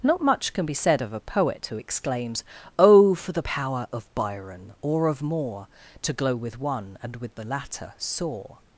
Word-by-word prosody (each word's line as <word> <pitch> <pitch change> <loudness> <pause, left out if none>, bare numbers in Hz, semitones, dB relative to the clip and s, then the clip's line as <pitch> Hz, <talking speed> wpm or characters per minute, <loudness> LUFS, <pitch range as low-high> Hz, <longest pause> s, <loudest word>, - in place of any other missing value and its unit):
Not 320 +7 +3
much 275 -2 +2
can 185 - -2
be 150 - -4
said 145 0 +3
of 115 -4 -7
a 110 - -6
poet - - -1
who - - -7
exclaims: 120 -3 -4 0.3
Oh, 200 +1 +10
for 180 +2 -8
the 170 -2 -2
power 135 -5 -4
of 115 -5 -9
Byron 95 0 -7
or 160 +3 +1
of 150 -3 -1
Moore, 135 -11 -4 0.3
To - - 0
glow 135 -2 -1
with 120 -1 -8
one, 125 -9 -6
and 120 -1 -9
with 120 -1 -11
the 110 - -10
latter 140 +5 -7
soar. - - -5
130 Hz, 190 wpm, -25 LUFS, 115-160 Hz, 0.3 s, Oh